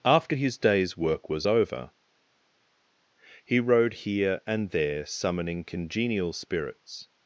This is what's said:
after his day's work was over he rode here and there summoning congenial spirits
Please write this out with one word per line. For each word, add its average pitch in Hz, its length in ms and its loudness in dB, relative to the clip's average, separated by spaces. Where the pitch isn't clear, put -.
after 156 320 4
his 135 220 -2
day's 101 400 2
work 80 320 -2
was 78 180 -2
over 101 460 0
he 123 140 2
rode 117 340 4
here 98 540 0
and 107 240 -2
there 73 340 -2
summoning 87 580 -4
congenial 90 720 -4
spirits - 760 -8